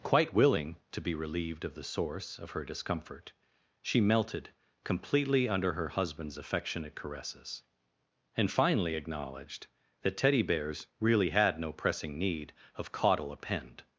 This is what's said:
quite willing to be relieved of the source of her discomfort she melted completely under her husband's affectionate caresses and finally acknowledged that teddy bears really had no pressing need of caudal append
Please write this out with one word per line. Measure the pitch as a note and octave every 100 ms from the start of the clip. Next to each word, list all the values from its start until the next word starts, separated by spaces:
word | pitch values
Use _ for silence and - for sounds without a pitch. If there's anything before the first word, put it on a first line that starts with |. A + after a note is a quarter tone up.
quite | - C#3+ D#3+
willing | G2 C#3 F#2+ D2+ E2+ _
to | -
be | E2
relieved | D#2 D#2 E2+ E2 D#2
of | E2
the | D2+
source | D2 - D#2+ E2 - -
of | F2+
her | -
discomfort | D2 C#2+ - E2+ - C#2+ - _ _ _ _ _
she | - B2
melted | G#2 A2+ G#2+ - - _ _ _
completely | - F2 - C#3+ C#3 C3+ A#2+
under | F#2+ F2+
her | E2 D#2+
husband's | - F2 D#2 D#2 D2
affectionate | - F2+ - E2+ D2+
caresses | - D2+ C#2+ - - - - _ _ _ _ _ _ _
and | - G2+
finally | - D#3 C#3 E2+
acknowledged | D#2+ D#2 D2+ C#2 C2+ D2 - - _ _ _
that | G2 -
teddy | C#3 C#3
bears | F2+ E2 D2+ D2+ - _
really | A2 A2+ F2+
had | F2+ G#2 D#2+
no | D#2+
pressing | D2+ F#2 E2+ D#2 D2
need | F#2+ D#2 D2 _ - -
of | E2+
caudal | - G#2 F2+ C#2+
append | D2 - F2+ B1 - -